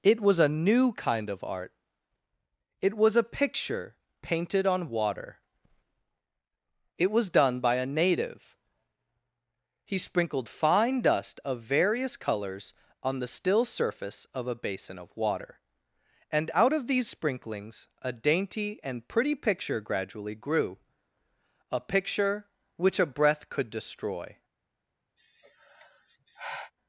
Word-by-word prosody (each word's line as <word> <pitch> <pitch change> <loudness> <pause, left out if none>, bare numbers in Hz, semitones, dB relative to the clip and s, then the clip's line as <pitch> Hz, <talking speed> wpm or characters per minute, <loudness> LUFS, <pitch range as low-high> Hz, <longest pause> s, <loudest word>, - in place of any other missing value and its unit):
It 215 +3 +6
was 200 -4 +4
a 150 - +7
new 215 - +4
kind 110 - -2
of 100 -1 -7
art. 90 0 -7 1.1
It 195 +3 +1
was 220 +1 +5
a 235 -1 +2
picture 285 0 0 0.3
painted 175 +3 0
on 185 -4 +1
water. 110 -5 -3 1.6
It 185 +3 +2
was 225 -2 +3
done 130 -6 +4
by 125 -1 +3
a 130 0 -1
native. 180 - 0 1.3
He 195 - -3
sprinkled 170 - 0
fine 230 +11 +3
dust - - +1
of 130 -3 -4
various 205 - +2
colors 100 -1 -4 0.3
on 130 0 -2
the 125 - -4
still 195 - +4
surface 105 - -1
of 125 -2 -5
a 125 - -2
basin 95 -4 -6
of 90 - -17
water, - - -3 0.7
and 155 +1 0
out 235 +9 +6
of 305 -6 -1
these 255 -4 +4
sprinklings 110 -7 -3
a 130 -1 -4
dainty 195 - 0
and 120 -3 -7
pretty 280 +6 +1
picture 200 - -1
gradually 105 +1 -5
grew, 120 - -1 1.0
a 125 - 0
picture 200 +6 0 0.3
which 190 +2 +4
a 180 - +4
breath 150 +2 +2
could 135 -5 -3
destroy. 110 0 -4
155 Hz, 125 wpm, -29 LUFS, -, 1.6 s, a